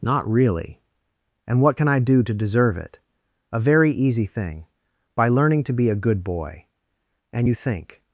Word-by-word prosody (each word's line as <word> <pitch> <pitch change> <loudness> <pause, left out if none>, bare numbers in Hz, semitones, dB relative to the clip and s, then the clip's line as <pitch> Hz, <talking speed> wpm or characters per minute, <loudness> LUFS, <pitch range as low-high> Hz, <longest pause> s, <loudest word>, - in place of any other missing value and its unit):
"Not - - -1
really? 115 -7 0 0.7
And 120 +3 +1
what 145 -2 +4
can 150 0 +1
I 140 -1 +3
do 130 0 +3
to 115 - -4
deserve 110 +2 +1
it?" - - -14 0.5
"A 115 - -3
very 155 +5 +4
easy 125 -5 0
thing: 85 -7 -9 0.5
by 115 - +3
learning 145 +4 +2
to 130 - -4
be 120 -1 +1
a 105 -1 -2
good 105 -4 -1
boy." 85 -5 -9 0.7
"And 120 0 0
you 120 0 +2
think 115 - -8
120 Hz, 175 wpm, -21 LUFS, 105-130 Hz, 0.7 s, what